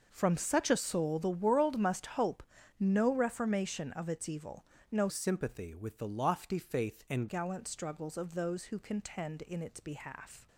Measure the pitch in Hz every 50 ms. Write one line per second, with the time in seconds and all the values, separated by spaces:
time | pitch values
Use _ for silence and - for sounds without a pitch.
0 | _ _ - - - 180 175 - - - - 311 - - 262 - - - - 180
1 | 160 151 156 160 165 190 180 175 202 214 240 285 302 302 262 226 208 185 185 -
2 | - - - - 233 175 - - - _ - - - - _ _ 196 190 196 208
3 | 220 247 269 262 240 233 - - 233 220 208 196 190 196 - - 160 135 - 165
4 | 170 170 165 - - - 156 151 151 - - - _ _ - - - _ 226 214
5 | 202 196 - - - 190 185 180 - 117 - - 92 85 80 87 107 110 - -
6 | 117 104 104 110 127 160 180 - - _ 190 175 - - - 131 113 107 - -
7 | - _ 139 127 120 104 - 175 170 180 190 190 - - - - 175 156 151 160
8 | 156 156 - 175 170 170 165 180 170 170 175 180 - - 226 202 - - 214 208
9 | - - - - 165 151 156 151 - - - 170 165 156 _ - _ 151 147 -
10 | - 147 - - - - - - - _ _